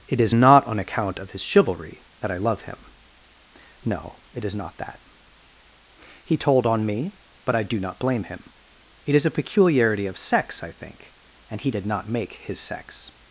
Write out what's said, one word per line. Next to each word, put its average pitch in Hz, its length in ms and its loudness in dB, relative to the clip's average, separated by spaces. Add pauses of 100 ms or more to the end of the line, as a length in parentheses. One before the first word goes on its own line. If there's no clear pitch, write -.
It 123 140 0
is 113 140 4
not 131 340 8
on 107 120 -4
account 98 400 -4
of 95 140 -12
his 98 100 -10
chivalry 87 600 0 (160)
that 101 100 -4
I 90 60 -2
love 107 260 0
him - 260 -16 (960)
no, - 320 -6 (180)
it 113 100 -8
is 98 100 -4
not 90 240 -10
that. - 220 -10 (1200)
He 160 120 0
told 131 300 4
on 110 180 2
me, 113 300 -4 (300)
but - 100 0
I 113 80 0
do 101 180 -4
not 92 180 -6
blame 127 260 -2
him; - 280 -14 (520)
it 147 100 0
is 147 100 4
a 160 60 2
peculiarity 123 760 2
of 95 100 -8
sex, - 460 -2
I 85 80 -10
think, - 440 -20 (340)
and - 120 -8
he 135 100 0
did 104 160 -4
not 104 220 -4
make 113 240 -4
his - 260 -8
sex. - 520 -8 (200)